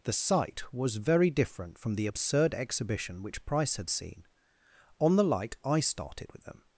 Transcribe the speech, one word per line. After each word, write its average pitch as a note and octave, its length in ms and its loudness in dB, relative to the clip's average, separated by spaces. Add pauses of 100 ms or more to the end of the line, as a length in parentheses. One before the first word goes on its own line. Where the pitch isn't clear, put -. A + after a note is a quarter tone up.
The A2+ 100 -2
sight - 600 0
was B2 220 -2
very E3 340 4
different A2 480 -2
from A2 160 -2
the G#2 140 0
absurd C#3+ 500 0
exhibition G#2 680 -4
which G#2 240 -10
Price D3 320 0
had F#2 140 -6
seen - 380 -8 (760)
on E3 160 6
the G#3 80 6
light A2+ 380 0
I D3 180 2
started - 520 -6
with - 120 -20
them. - 220 -18 (120)